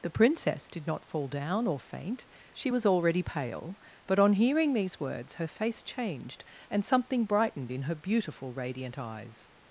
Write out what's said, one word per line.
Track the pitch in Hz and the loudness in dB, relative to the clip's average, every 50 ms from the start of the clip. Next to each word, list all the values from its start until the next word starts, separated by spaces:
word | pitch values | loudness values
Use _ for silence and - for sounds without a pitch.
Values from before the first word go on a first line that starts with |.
| - | -6
The | 175 | -4
princess | - - 220 269 330 - - - - 143 - | 4 6 6 6 6 2 0 -2 -2 -2 -8
did | - - 170 143 | -10 -10 -8 -4
not | 165 156 - - | -4 -4 -4 -6
fall | - - 156 139 | -6 -4 -4 -4
down | 131 135 139 139 156 180 220 240 | -2 -4 -6 -4 -2 -2 0 0
or | 208 147 131 | 0 -2 -2
faint. | - - - 131 135 175 247 - - - - - - - - | -6 -10 -12 -8 -6 -6 -6 -8 -10 -20 -20 -20 -20 -18 -12
She | - - 254 | -4 -2 0
was | 247 247 220 | 0 4 4
already | 208 185 175 170 170 165 180 | 4 4 6 4 4 2 2
pale, | 175 - - 151 135 120 101 76 - 160 196 - - - - - - | 0 0 -4 -4 -4 -4 -6 -6 -8 -10 -12 -12 -16 -20 -20 -20 -2
but | - 190 196 | 0 4 6
on | 202 202 208 | 6 6 6
hearing | 190 226 254 285 311 320 294 | 6 4 4 4 4 2 2
these | 269 220 190 190 - - | 2 2 0 -2 -4 -4
words | 151 131 131 - 123 - - | -4 -4 -4 -6 -8 -10 -6
her | - 165 | -6 -6
face | 160 - - 214 233 220 - | -6 -4 -4 -4 -2 -2 -4
changed | - - - - 240 208 156 123 - 131 - - - - - - - - | -8 -8 -6 -4 -4 -4 -4 -6 -8 -12 -12 -14 -16 -20 -20 -20 -10 -2
and | 214 202 196 | -2 -2 2
something | - 254 254 247 - 269 247 226 | 4 4 2 4 2 0 0 2
brightened | 202 202 202 226 - - 147 131 117 | 4 4 4 4 2 0 -6 -6 -4
in | 127 131 | -4 -4
her | 135 147 170 | -2 -4 -4
beautiful, | 151 - 185 214 233 - - - - 135 131 | -4 -2 0 0 0 0 -2 -8 -8 -10 -8
radiant | 120 131 123 127 127 131 131 123 117 143 | -6 -6 -6 -6 -4 -6 -6 -6 -6 -8
eyes. | 123 113 110 110 101 107 113 - - - - - - - | -8 -8 -8 -10 -10 -12 -14 -16 -18 -20 -20 -20 -20 -20